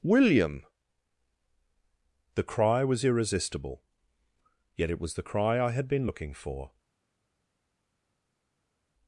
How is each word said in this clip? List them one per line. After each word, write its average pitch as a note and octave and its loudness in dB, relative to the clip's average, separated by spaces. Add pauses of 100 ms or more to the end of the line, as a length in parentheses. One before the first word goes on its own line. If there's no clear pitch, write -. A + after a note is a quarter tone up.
"William!" D3 4 (1700)
The G#2 0
cry A#2 2
was C3 0
irresistible, G2+ -2 (920)
yet E2 -2
it E2+ -4
was E2 -6
the F2+ -8
cry A2 -2
I B2 0
had C3 -4
been C#3 -2
looking D2+ -6
for. C2+ -12 (2250)